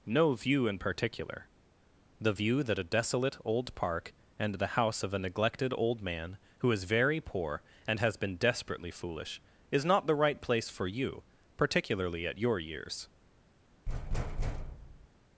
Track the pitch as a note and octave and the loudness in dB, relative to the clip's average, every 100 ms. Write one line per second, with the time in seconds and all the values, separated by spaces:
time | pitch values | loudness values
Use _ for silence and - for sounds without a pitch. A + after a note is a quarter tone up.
0 | - B2+ E3 A#2+ B2+ C#3 A2+ F#2+ G2+ - | 2 4 4 4 2 4 4 2 -2 0
1 | A#2 - D#2+ - - _ _ _ _ _ | -2 -2 -8 -8 -14 _ _ _ _ _
2 | _ - A2 G#2 G#2+ C3 B2+ F#2+ F2 G#2+ | _ -2 0 2 2 2 2 -2 2 0
3 | A#2 B2+ C3 - - A2+ B2+ - F2+ E2 | 2 0 0 -2 -2 -2 -2 -4 -2 -2
4 | - - _ - G#2 G2 F#2+ - A2+ - | -6 -20 _ -4 -2 0 0 2 2 0
5 | G2+ G2 F#2+ F#2 A2 - C3 B2 A2+ A#2+ | -2 -2 -2 2 0 2 -2 2 0 0
6 | F#2 E2+ E2 F#2+ - _ B2 G#2+ F#2 A2+ | -4 -4 -6 -12 -18 _ 2 2 2 4
7 | C3+ D#3 - F#2+ D#2+ D2 - - - G#2+ | 4 0 -4 -4 -2 -4 -10 -10 -4 2
8 | A2+ - G2 F2+ A#2+ A#2+ - F#2 E2+ - | 2 2 -4 2 2 2 -6 -8 -8 -8
9 | F2 D#2 - - _ _ - C#3+ D3+ F#3+ | -8 -8 -10 -12 _ _ -2 0 4 2
10 | C#3+ D3 D3+ - - A#2 - - F#2 A2 | 4 2 2 2 0 0 0 -4 -4 -2
11 | A#2 - - - _ - - F3+ - G2 | -4 -6 -16 -20 _ -2 2 2 0 0
12 | F2+ E2+ E2+ F2+ A#2+ G2+ D#2+ D#2 - - | 0 0 -4 0 0 0 -4 -8 -10 -12
13 | - _ - _ _ _ _ - - - | -12 _ -20 _ _ _ _ -8 -4 -4
14 | - - - - - - - - - - | -2 -2 0 0 -2 -2 -6 -10 -16 -20
15 | - _ _ | -20 _ _